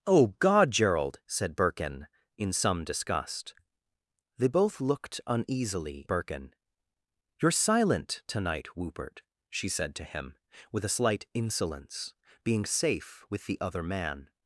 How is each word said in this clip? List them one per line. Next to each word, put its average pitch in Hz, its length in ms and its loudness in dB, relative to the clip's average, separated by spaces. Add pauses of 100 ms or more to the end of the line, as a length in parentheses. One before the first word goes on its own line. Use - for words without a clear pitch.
"Oh 143 320 8
God, 190 320 6
Gerald!" 85 560 2
said 85 280 -4
Birkin, 76 520 0 (300)
in 98 160 -2
some 90 300 0
disgust. - 680 -6 (840)
They 127 100 2
both 185 340 2
looked 139 460 -2
uneasily 98 800 -4
Birkin. 73 480 -4 (880)
"You're 165 160 4
silent 202 680 2
tonight, 87 480 -4
Wupert," 82 460 -8 (280)
she - 180 -6
said 78 280 -4
to 82 80 -10
him, 67 320 -10 (360)
with 107 140 -2
a - 120 -2
slight 110 360 2
insolence, 90 800 -4 (300)
being 110 200 2
safe - 680 -2
with - 180 -6
the 147 120 -2
other 90 220 -4
man. 82 480 -6 (160)